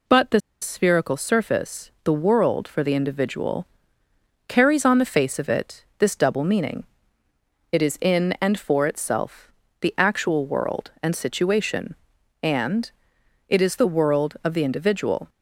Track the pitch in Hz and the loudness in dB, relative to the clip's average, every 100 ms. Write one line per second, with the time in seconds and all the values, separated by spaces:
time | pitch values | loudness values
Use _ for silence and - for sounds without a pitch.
0 | _ 254 - 214 - _ - - 180 170 | _ 4 4 0 -2 _ -14 -2 2 2
1 | - 139 - 226 - 120 - - - _ | 0 -6 -2 -2 0 -2 -4 -14 -18 _
2 | - 151 175 233 160 - - - 143 139 | -2 0 2 2 2 -2 -6 -4 -2 -2
3 | 139 139 131 - - - - _ _ _ | -4 -4 -4 -4 -4 -6 -10 _ _ _
4 | _ _ _ _ - - 262 302 262 254 | _ _ _ _ -2 2 4 4 4 4
5 | 254 156 131 - 143 - - - _ _ | 2 0 0 -4 -2 -4 -4 -18 _ _
6 | 208 - 135 131 160 208 147 - - _ | -2 2 0 0 0 0 -2 -8 -14 _
7 | _ _ _ _ _ _ _ 165 151 - | _ _ _ _ _ _ _ 0 0 0
8 | 185 175 180 - 196 208 - 143 147 - | 0 2 0 0 -2 -2 0 0 0 -2
9 | - 113 - - - _ _ _ - - | -4 -2 -2 -10 -20 _ _ _ -4 2
10 | 190 - - 156 135 131 - - - _ | 0 2 -2 -2 -2 -2 -2 -6 -10 _
11 | 160 170 127 - 180 208 - - 90 - | -4 -4 -6 -2 0 0 0 -6 -8 -16
12 | _ _ _ _ 160 139 117 214 233 _ | _ _ _ _ -2 0 0 -2 -4 _
13 | _ _ _ _ _ 190 185 - 190 160 | _ _ _ _ _ 0 0 2 0 2
14 | 151 143 151 - 165 165 139 127 185 190 | 2 2 0 -4 -4 -2 -2 0 -2 -2
15 | 117 - - _ | -2 -4 -6 _